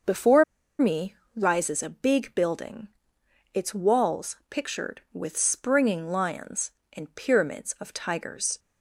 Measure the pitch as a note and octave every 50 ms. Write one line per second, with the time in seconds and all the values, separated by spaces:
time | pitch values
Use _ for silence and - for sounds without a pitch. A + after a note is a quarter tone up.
0 | _ - F#3 - - A#3+ C4 D4+ D#4 _ _ _ _ _ _ - C#4 G3+ D#3 D3+
1 | F3 G3 _ _ _ _ _ A3 G3+ F3+ E3+ F3 E3 - D3+ - - D#3 E3 _
2 | - C4 C#4 C#4 - - _ - F3 E3+ E3 - - - - - G#3 - _ _
3 | _ _ _ _ _ _ _ _ _ _ _ G3 F#3 - - G3+ F3 G3+ A#3 B3+
4 | A#3 E3+ D#3+ - G3 - - _ _ _ - D4 C#4+ - - - - - - -
5 | _ _ _ F3+ F3+ D#3 - - - - - - - B3 C4+ C#4+ C4+ A3+ F#3 E3
6 | E3 E3 F3+ F#3+ F#3 F3 D#3 - - - - - - - _ _ _ _ _ -
7 | D#3 - _ - - - B3+ G#3+ E3 C#3+ - - - - - _ - - _ -
8 | - F#3 E3+ E3 - - - - - - - - _ _ _ _